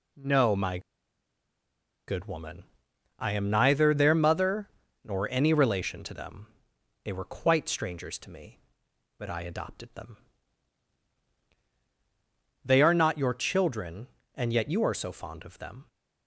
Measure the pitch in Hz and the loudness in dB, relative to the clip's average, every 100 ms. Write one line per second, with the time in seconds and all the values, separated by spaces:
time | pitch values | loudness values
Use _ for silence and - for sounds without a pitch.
0 | _ - 139 139 120 98 95 92 - _ | _ -10 2 4 4 4 0 -4 -10 _
1 | _ _ _ _ _ _ _ _ _ _ | _ _ _ _ _ _ _ _ _ _
2 | - 90 101 82 78 80 - _ _ _ | -6 -6 -4 -10 -10 -14 -20 _ _ _
3 | _ _ 110 104 101 107 131 143 151 147 | _ _ -4 0 2 4 4 4 4 4
4 | 147 160 156 160 185 208 202 _ _ _ | 4 4 4 4 0 -2 -8 _ _ _
5 | - 98 104 127 151 151 127 98 - - | -6 -4 -2 2 2 4 4 2 -4 -8
6 | 98 - - - 107 _ _ _ _ _ | -12 -12 -12 -12 -18 _ _ _ _ _
7 | - 92 - - - 165 - - 95 87 | -8 -6 -8 -2 2 2 0 -6 -6 -8
8 | 85 - - 80 76 _ _ _ _ _ | -10 -12 -14 -16 -18 _ _ _ _ _
9 | _ _ 98 85 87 85 - - - - | _ _ -8 -6 -6 -8 -10 -12 -14 -14
10 | 117 - _ _ _ _ _ _ _ _ | -14 -18 _ _ _ _ _ _ _ _
11 | _ _ _ _ _ _ _ _ _ _ | _ _ _ _ _ _ _ _ _ _
12 | _ _ _ _ _ _ 123 131 156 170 | _ _ _ _ _ _ 2 6 6 6
13 | 160 151 131 120 - 190 180 113 87 87 | 2 2 -2 -2 -2 2 2 0 -6 -10
14 | 127 _ _ - 120 113 110 185 175 101 | -14 _ _ -4 0 0 0 0 0 -2
15 | 92 - 82 80 87 - - 120 - _ | -8 -8 -12 -12 -16 -14 -14 -14 -18 _
16 | _ _ | _ _